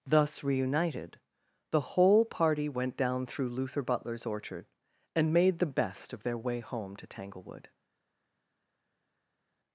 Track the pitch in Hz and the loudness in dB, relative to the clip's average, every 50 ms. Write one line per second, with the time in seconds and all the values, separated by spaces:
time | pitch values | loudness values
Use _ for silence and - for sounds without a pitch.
0 | _ 123 156 156 151 147 - - - 139 139 131 131 131 139 151 170 127 123 - | _ 4 4 4 4 4 -2 -4 -2 0 0 2 0 0 0 0 0 -2 -4 -6
1 | 82 87 - - _ _ _ _ _ _ _ _ _ _ - 156 131 - - - | -10 -10 -14 -20 _ _ _ _ _ _ _ _ _ _ 0 0 0 0 2 4
2 | 180 190 208 220 226 220 - - 170 160 156 151 147 147 131 123 127 127 123 - | 6 8 6 6 4 2 0 2 2 2 2 2 -2 -2 -2 0 -2 -2 0 0
3 | 131 123 127 127 127 123 - - 135 123 123 127 135 127 - 147 127 - 127 113 | 0 0 2 0 -2 -4 -4 -4 -2 -2 -2 -4 -4 -2 -2 -4 0 0 -2 -2
4 | - 117 117 117 - 117 107 104 - - 98 87 - _ _ _ _ _ _ _ | -2 -6 -8 -4 -4 -4 -4 -4 -6 -8 -10 -10 -10 _ _ _ _ _ _ _
5 | _ _ _ 160 160 156 160 175 180 190 175 165 180 147 135 143 120 92 - - | _ _ _ 0 2 4 4 6 4 4 4 2 -2 0 2 0 0 0 -4 -10
6 | - - - 110 - 123 120 117 113 123 123 120 117 - 131 117 101 95 98 - | -10 -10 -10 -6 -4 -4 -4 -2 -2 -2 -2 -2 -6 -6 -6 -6 -6 -6 -10 -12
7 | - - - - 98 98 95 92 92 - 95 - - - _ _ _ _ _ _ | -12 -14 -12 -10 -10 -10 -10 -12 -12 -12 -14 -14 -16 -20 _ _ _ _ _ _
8 | _ _ _ _ _ _ _ _ _ _ _ _ _ _ _ _ _ _ _ _ | _ _ _ _ _ _ _ _ _ _ _ _ _ _ _ _ _ _ _ _
9 | _ _ _ _ _ _ _ _ _ _ _ _ _ _ | _ _ _ _ _ _ _ _ _ _ _ _ _ _